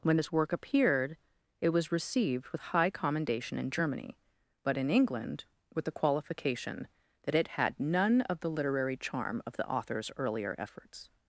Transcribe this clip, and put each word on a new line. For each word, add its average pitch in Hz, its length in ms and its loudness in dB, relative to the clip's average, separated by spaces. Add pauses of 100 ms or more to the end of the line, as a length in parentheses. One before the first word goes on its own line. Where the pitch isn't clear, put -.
When 160 160 4
this 160 160 0
work 156 200 2
appeared 160 640 2 (440)
it 170 80 4
was 165 220 2
received 160 580 0
with - 120 -6
high 175 280 2
commendation 147 680 -2
in 131 120 -2
Germany, 139 480 -2 (460)
but 139 140 0
in 135 120 0
England 143 560 0 (280)
with 160 120 -4
the 156 60 -2
qualification 143 960 -2 (360)
that 143 120 -2
it 165 140 2
had - 300 0
none 190 420 4
of 175 180 -2
the 165 100 -2
literary 139 460 0
charm 113 500 -4
of - 120 -8
the - 100 -2
author's 117 480 -4
earlier 110 420 -2
efforts. - 520 -12 (200)